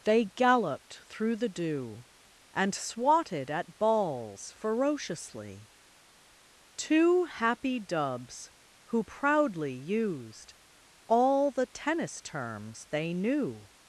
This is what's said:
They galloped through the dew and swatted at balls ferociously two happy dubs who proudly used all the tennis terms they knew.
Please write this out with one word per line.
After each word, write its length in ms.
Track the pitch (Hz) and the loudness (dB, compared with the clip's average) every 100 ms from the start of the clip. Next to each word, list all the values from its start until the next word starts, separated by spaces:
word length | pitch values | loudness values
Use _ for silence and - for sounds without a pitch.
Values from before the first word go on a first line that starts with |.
They 220 | - 226 | 4 4
galloped 760 | 202 - 247 247 180 123 - - - | 2 2 4 6 2 -4 -8 -20 -18
through 300 | - 220 226 | -4 -2 0
the 140 | 240 | -2
dew 560 | 175 170 147 120 110 - - - - - | -2 -4 -2 -6 -10 -18 -20 -20 -20 -8
and 200 | - 196 | -2 -2
swatted 800 | - - 226 254 320 320 156 131 | -2 -8 0 4 4 2 -6 -4
at 260 | 156 - - | -4 -6 0
balls 760 | 214 220 185 127 110 98 - | 2 4 2 -2 -8 -12 -16
ferociously 1200 | - 220 226 277 294 - 165 - 113 104 98 107 - - - - - - - - - - - | -8 -4 0 0 -2 -6 -8 -10 -12 -12 -14 -18 -20 -20 -20 -20 -20 -20 -20 -20 -20 -18 -12
two 480 | - 311 339 359 339 | 2 4 6 4 2
happy 540 | - 226 240 269 254 | 0 0 0 -2 -4
dubs 720 | 196 165 143 123 123 - - - - - - | -2 0 0 -2 -8 -16 -18 -20 -20 -20 -4
who 180 | 233 | -2
proudly 720 | 208 - 285 302 294 170 147 | -2 -2 2 4 2 0 -6
used 800 | 127 143 220 214 147 113 - - - - - - - - | -6 -4 -2 0 -4 -8 -16 -20 -20 -20 -20 -20 -20 2
all 420 | 233 254 277 285 | 4 4 4 2
the 180 | 262 254 | 0 -4
tennis 540 | - - 330 202 - | -4 -2 -2 -4 -8
terms 680 | - 147 120 107 110 113 - | -10 -6 -6 -6 -10 -14 -6
they 240 | 151 165 | -4 -2
knew. 560 | 180 208 294 190 110 104 - | -2 0 0 -2 -6 -16 -20